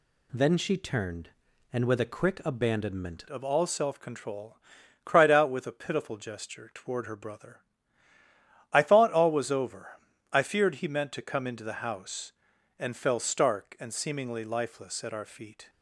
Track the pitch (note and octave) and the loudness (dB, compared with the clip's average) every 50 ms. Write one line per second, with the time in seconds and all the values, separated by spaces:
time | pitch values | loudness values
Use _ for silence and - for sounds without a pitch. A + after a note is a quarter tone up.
0 | _ _ _ _ _ _ - A#2 C3+ D3+ F3 E3 - - G3 F#3 - - - A#2+ | _ _ _ _ _ _ 0 2 4 4 4 2 2 0 -2 -2 -2 -4 -4 -2
1 | G2 F2+ E2+ E2+ E2 - _ _ _ _ _ _ _ _ - A#2+ B2 A#2+ B2+ A#2+ | -2 -4 -6 -10 -12 -14 _ _ _ _ _ _ _ _ -4 -2 2 2 2 0
2 | A#2 - - - - F#3 F#3+ - - D#3+ C3 A2 A#2+ A#2 A2+ G#2+ G2+ G#2 F#2 F#2+ | 0 -4 -2 -2 0 -2 -2 -2 -6 -6 -2 0 0 0 0 0 -2 -4 -6 -6
3 | F2+ F2 E2+ F2 - - D3 A#2+ C3 C3+ C#3 D#3 F3 E3+ - - D#3 C#3+ C3+ - | -8 -8 -10 -12 -14 -12 -12 -8 -4 0 2 2 2 0 -2 -2 -4 -4 -4 -8
4 | - B2+ A#2+ - - A#2+ G2+ G#2 G#2 A2+ - _ _ - - - - _ _ _ | -12 -14 -14 -10 -10 -10 -10 -10 -12 -16 -20 _ _ -20 -20 -20 -20 _ _ _
5 | _ - - E3+ D#3 D3+ D3 D3 D#3 C#3 B2+ B2+ - A#2 - _ - - D#3+ D3 | _ 4 8 8 8 10 8 6 6 4 0 -4 -6 -8 -12 _ -6 -4 -4 -4
6 | - - A2+ G#2 - A2+ G#2+ G2+ - - - - A#2 A2 _ - _ - B2 B2 | -2 -4 -12 -10 -10 -12 -12 -12 -14 -14 -14 -18 -18 -20 _ -16 _ -6 -6 -6
7 | A2+ G#2 A2 G#2 G#2 G#2+ G#2 - - A#2 A#2+ - _ _ _ _ _ _ _ _ | -6 -6 -12 -12 -12 -14 -14 -14 -18 -20 -20 -20 _ _ _ _ _ _ _ _
8 | _ _ _ _ _ _ _ _ _ _ _ - _ _ - C#3+ D3 - G3+ G#3+ | _ _ _ _ _ _ _ _ _ _ _ -20 _ _ 4 4 6 8 8 8
9 | A3+ A3 - E3 E3+ E3 D3+ D3 B2 A#2 C#3+ C3+ C3 A2 G2+ F#2 F#2 - - - | 8 6 6 4 4 6 4 2 0 0 0 0 0 -2 -6 -14 -18 -18 -20 -20
10 | _ _ _ _ _ _ - C#3 C3+ - - G#3 G#3 F#3 D3+ - F#3 D#3+ C#3+ D3 | _ _ _ _ _ _ 2 2 2 2 0 2 2 2 0 -2 -6 -4 -4 -4
11 | D3 C3+ - - - - - C#3 B2+ B2+ A#2+ A2 A2 A2 G#2 - A#2 A#2+ G#2+ F#2 | -4 -4 -8 -12 -10 -6 -4 -4 -4 -4 -8 -8 -10 -10 -8 -6 -6 -6 -6 -8
12 | F#2+ - - - - - _ _ _ _ _ _ _ _ _ _ C#3+ B2+ A#2 - | -10 -12 -12 -12 -12 -14 _ _ _ _ _ _ _ _ _ _ -8 -8 -6 -2
13 | - C#3+ B2 A2 - - - - D3+ B2+ G#2+ G2 - _ - _ C3+ A#2 A2 - | 0 0 0 0 -2 -4 2 2 2 2 2 -2 -8 _ -18 _ -14 -10 -8 -6
14 | - D#3+ D3 C#3+ C3 B2 A#2 A2+ A2 G#2+ A2+ A#2 A#2+ A2+ - - G#2 F#2 - - | -6 -6 -6 -6 -6 -6 -6 -8 -6 -4 -2 -2 -4 -4 -8 -18 -14 -10 -10 -10
15 | - A#2 A2 A2 G#2 - - - A#2 G#2 A2 - - - _ _ | -8 -8 -8 -8 -10 -12 -14 -18 -18 -18 -18 -20 -20 -20 _ _